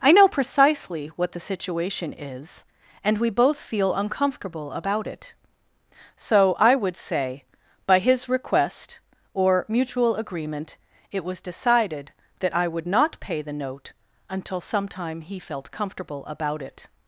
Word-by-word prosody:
I 275 - +9
know 395 +3 +11
precisely 275 - +2
what 180 0 -1
the 175 - -8
situation 180 -2 -4
is, 140 +2 -11 0.4
and 210 +1 +3
we 230 +2 +2
both 245 +7 +4
feel 195 -7 0
uncomfortable 200 - -2
about 205 +2 -2
it. - - -11 0.8
So 195 -4 +4
I 230 +5 +8
would 190 -9 -2
say, 130 0 -3 0.4
by 185 -1 +8
his 255 +5 +2
request, 255 0 0 0.3
or 185 -1 +3
mutual 245 0 +2
agreement, 160 -7 -6 0.3
it 195 -3 -3
was 180 +1 -6
decided 180 - +1 0.3
that 185 -2 -1
I 175 +1 +2
would 165 0 -5
not 255 - +3
pay 155 - -4
the 150 0 -8
note 140 -2 -7 0.4
until 190 -1 -5
sometime 185 -5 -4
he 190 +4 -9
felt 145 -5 -9
comfortable 185 -9 -6
about 150 0 -4
it. 135 - -12
185 Hz, 145 wpm, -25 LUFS, 160-225 Hz, 0.8 s, know